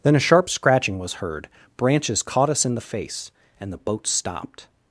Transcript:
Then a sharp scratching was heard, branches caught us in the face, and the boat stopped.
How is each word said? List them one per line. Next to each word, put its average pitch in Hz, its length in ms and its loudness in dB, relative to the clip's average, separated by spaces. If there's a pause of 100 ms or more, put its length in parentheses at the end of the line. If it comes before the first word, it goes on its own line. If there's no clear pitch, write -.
Then 147 120 6
a 143 40 4
sharp 175 300 4
scratching 123 500 2
was 90 160 -8
heard, 78 320 -10 (300)
branches 127 460 0
caught 135 260 2
us 147 160 0
in 123 100 0
the 110 60 -6
face, - 500 -10 (280)
and 101 120 -10
the 90 60 -10
boat 107 300 -6
stopped. - 600 -8 (240)